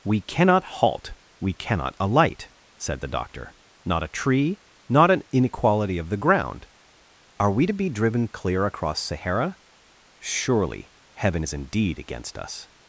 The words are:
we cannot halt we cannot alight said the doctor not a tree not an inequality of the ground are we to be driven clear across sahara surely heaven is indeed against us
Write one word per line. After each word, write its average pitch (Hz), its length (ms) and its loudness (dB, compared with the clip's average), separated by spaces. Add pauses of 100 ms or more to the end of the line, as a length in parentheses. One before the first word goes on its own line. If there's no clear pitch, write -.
we 104 180 2
cannot 180 420 4
halt - 500 0 (260)
we 95 140 0
cannot 73 460 -2
alight 113 500 0 (260)
said - 260 -6
the 67 120 -6
doctor 60 400 -8 (320)
not 85 160 0
a 78 140 -8
tree 143 460 0 (260)
not 156 240 6
an 185 220 2
inequality 107 680 2
of 82 100 -6
the 98 80 -2
ground 101 520 0 (680)
are 101 140 4
we 123 160 4
to 220 60 0
be 196 160 -2
driven 113 400 0
clear 92 360 -2
across 80 360 -4
sahara 104 580 -4 (640)
surely 85 720 -2 (220)
heaven 85 300 0
is 76 120 -4
indeed 76 480 -2
against - 360 -12
us - 300 -12 (220)